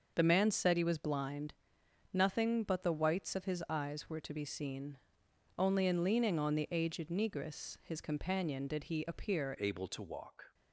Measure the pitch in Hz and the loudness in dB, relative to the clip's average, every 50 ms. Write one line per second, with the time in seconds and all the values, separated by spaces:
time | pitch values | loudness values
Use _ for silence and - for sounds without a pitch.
0 | _ _ _ - 165 165 170 185 208 220 - - - 180 175 175 170 170 170 147 | _ _ _ 4 6 6 6 6 6 4 2 2 2 4 4 4 2 2 0 0
1 | - 151 147 139 135 135 143 143 147 151 - _ _ _ _ _ _ _ _ _ | 0 0 0 0 0 -2 -4 -6 -6 -8 -10 _ _ _ _ _ _ _ _ _
2 | _ - - 185 190 196 - 233 226 226 233 233 214 - 185 180 - 175 160 151 | _ -4 2 2 2 4 4 2 2 2 2 0 0 0 -2 0 2 0 2 4
3 | 156 156 165 190 - - - 190 - 196 185 170 170 - 160 151 143 143 147 151 | 2 2 2 2 -2 -4 -6 -4 -2 -2 -4 -2 -2 -2 -2 -2 -2 -2 -6 -8
4 | - - 160 160 - - 151 151 147 - - - 151 139 135 135 139 147 143 - | -8 -8 -8 -8 -6 -6 -6 -6 -6 -6 -6 -6 -6 -4 -4 -6 -8 -10 -10 -14
5 | _ _ _ _ _ _ _ _ _ _ _ - 185 190 196 196 190 185 180 175 | _ _ _ _ _ _ _ _ _ _ _ 0 2 2 4 4 4 4 4 4
6 | 170 185 220 240 240 220 175 156 151 151 151 147 151 - - 165 165 165 160 - | 4 4 2 2 2 2 2 2 2 2 2 2 0 0 0 0 0 0 -2 -4
7 | 160 - 170 190 220 214 - 147 139 143 147 - - - - - - - 165 156 | -4 -2 0 0 0 0 -2 -4 -6 -6 -8 -8 -10 -12 -12 -14 -8 -8 -8 -6
8 | - - 151 147 - 185 190 190 180 156 139 135 135 135 147 151 - - 165 156 | -2 -4 -2 -2 0 0 0 0 0 -2 -2 -2 -4 -4 -4 -4 -4 -2 -2 -2
9 | 156 - 165 - - - 196 160 139 135 131 - 104 101 95 90 95 - - - | -2 -4 -6 -6 -2 -2 0 0 0 -4 -2 -2 -2 -2 -2 -2 -6 -6 -6 -8
10 | 104 80 80 71 - - _ - - - _ _ _ _ | -8 -8 -8 -10 -10 -12 _ -20 -20 -20 _ _ _ _